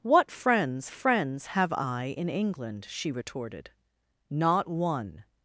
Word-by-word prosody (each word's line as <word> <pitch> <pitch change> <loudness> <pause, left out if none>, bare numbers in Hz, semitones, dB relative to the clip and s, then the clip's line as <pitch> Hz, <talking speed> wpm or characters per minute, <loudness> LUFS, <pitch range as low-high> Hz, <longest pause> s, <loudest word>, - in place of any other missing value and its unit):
"What 310 +7 +7
friends 145 - +2
friends 190 - +1
have 185 -4 +1
I 125 0 -2
in 170 +1 -2
England?" 130 - -3
she 160 - -3
retorted. 120 -2 -8 0.6
"Not 165 +6 +3
one! 165 - -3
160 Hz, 120 wpm, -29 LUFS, 125-190 Hz, 0.6 s, What